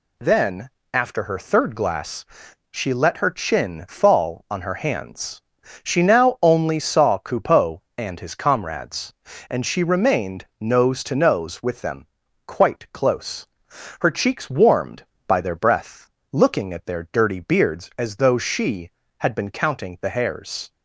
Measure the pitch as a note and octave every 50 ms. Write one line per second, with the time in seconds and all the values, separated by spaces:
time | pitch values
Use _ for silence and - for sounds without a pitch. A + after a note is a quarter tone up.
0 | _ _ _ _ A#2+ D3+ G#3+ A3 B2+ G2+ F#2 F#2 A#2+ C3 _ _ _ _ - B2+
1 | B2 - - A2 G2+ - G2 F#2 - - - A3+ C#4+ F3+ A2 G#2+ G#2 F2+ E2 D#2
2 | D2 - - - - _ - - - - _ _ _ _ - - - C3+ B2+ B2
3 | C#3 E3+ - - - F2+ - - - - A3+ G3 B2 F#2 E2+ D#2+ - - - -
4 | - G3+ F3+ G2+ E2 E2 E2 - _ _ G#2 G2 F2 F#2+ F#2 - - D#3 A#2 D2+
5 | B1+ A#1 A1+ - - - - - _ _ _ _ _ - - - _ - - F3
6 | F3 F#3+ A3 A#3+ B3+ B3+ B3 _ - E3 E3 E3 D#3+ D#3+ D#3+ D#3 - - - E3
7 | D3 B2 G2+ F#2+ _ - B2+ A#2 - - E3 C#3+ F#2 E2 D#2+ - _ _ _ -
8 | A2+ G2 F2+ - F2+ E2 - - - C#3+ C#3 A2+ F#2 D#2+ D#2 C#2+ B1 A#1+ - -
9 | - - _ _ _ - - - - - B2+ B2+ B2+ - - F3+ F3 D#3+ F3+ F3+
10 | G#3 C#4 A3+ B2+ G2+ F#2+ F#2+ F#2 - _ _ _ A2 A2+ B2 B2 B2 C3 C3 C3
11 | - - C3+ C3+ E3 D#3+ A2+ F2 E2 D#2+ - - - B2 A#2+ - - E2 C#2 C#2
12 | C2+ _ _ _ _ _ _ _ _ - - - G3 D3 - _ - _ - -
13 | C#3 B2+ F#2+ - - - - - - _ _ _ _ _ - - - - - -
14 | - E3+ - - - B3 C4 - - - C3 C#3 G#3+ A#3 C#3+ F#2 C#2+ A#1+ A#1 -
15 | - _ _ _ _ - F#2+ F2+ E2+ F#2 E2+ E2 - A2+ A2 E2 - - - -
16 | - _ _ _ _ _ - C#3 A#3 - - C#3 G2+ F#2 F2 E2+ _ - F2 E2+
17 | E2 _ - A#2+ A2 G#2 F#2+ F#2 F2 - E3 G3+ D#3 F2+ D#2+ E2+ - - _ -
18 | B2 A2 G2+ - C#3 C3 B2 A#2 - - - - A#3 E3 G#2+ F2+ E2+ - _ _
19 | _ _ _ _ - C3+ G#2+ - G2+ G2+ - - - D#3 C3+ - G#2+ F#2 F2+ -
20 | - F#2+ F2+ B2 B2 G2 D#2 E2+ - - - - - - _ _